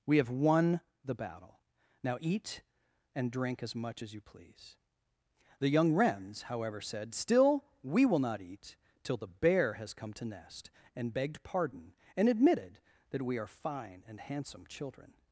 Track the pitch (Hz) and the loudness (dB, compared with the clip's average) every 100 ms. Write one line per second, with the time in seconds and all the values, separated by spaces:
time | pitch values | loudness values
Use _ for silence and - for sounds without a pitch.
0 | - 147 120 127 151 160 170 175 _ _ | 4 2 2 0 4 4 4 0 _ _
1 | 131 113 104 82 90 _ _ _ _ _ | -10 -8 -8 -10 -20 _ _ _ _ _
2 | 131 123 160 208 - - _ _ _ _ | -4 -2 -2 -4 -6 -14 _ _ _ _
3 | _ 135 123 127 127 123 117 117 117 - | _ -4 -4 -2 -4 -4 -8 -8 -8 -10
4 | 110 107 - 90 87 _ - _ _ _ | -12 -14 -18 -20 -20 _ -20 _ _ _
5 | _ _ _ _ _ _ 139 151 165 156 | _ _ _ _ _ _ 4 6 6 6
6 | 233 101 95 107 - 123 113 104 - 107 | 4 2 -10 -14 -8 -6 -4 -6 -8 -10
7 | 113 - - 240 277 285 _ _ 135 180 | -8 -10 2 6 6 4 _ _ -2 2
8 | 269 160 127 104 90 101 - - _ _ | 4 4 0 -4 -10 -16 -18 -20 _ _
9 | - 123 101 87 165 185 127 101 107 - | -6 -6 -6 2 4 4 2 -2 -12 -10
10 | 110 104 117 95 - - - _ _ - | -12 -8 -10 -10 -16 -20 -20 _ _ -8
11 | 120 120 143 151 - 185 156 90 82 _ | -4 -2 -4 -6 -4 -2 -2 -4 -20 _
12 | _ - 226 220 294 302 92 - _ _ | _ 2 4 6 6 4 -4 -20 _ _
13 | _ 135 127 123 104 - 160 139 107 92 | _ -4 -2 -4 -6 -8 -8 -8 -10 -16
14 | 107 107 - 143 139 90 87 - 139 - | -16 -16 -8 -8 -8 -14 -18 -12 -12 -12
15 | - _ _ | -20 _ _